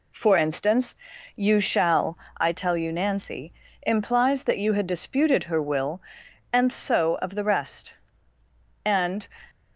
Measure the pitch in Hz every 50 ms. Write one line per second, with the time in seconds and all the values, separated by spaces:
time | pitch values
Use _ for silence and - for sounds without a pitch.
0 | _ _ _ - - 220 196 170 156 156 156 - - 208 220 247 247 - - _
1 | - - - - - - _ - 202 208 214 208 190 - - 214 180 170 165 151
2 | - 160 170 - - - - - 170 170 170 - - 180 175 170 165 165 165 170
3 | 190 208 196 196 - - - - 139 175 - - - - - - - - 226 214
4 | 214 - 240 240 247 262 277 262 - - - 190 202 214 202 208 196 175 180 170
5 | - - - 269 302 302 277 180 - 170 170 160 147 147 147 135 135 143 165 185
6 | - - - - - - - _ _ _ - 247 254 254 - - - - 254 190
7 | 160 165 175 - - 180 190 208 202 208 202 151 135 - - - - - - _
8 | _ _ _ _ _ _ _ _ _ _ _ _ _ _ _ _ _ 214 208 185
9 | 180 175 185 208 - - - - - - _ _ _ _ _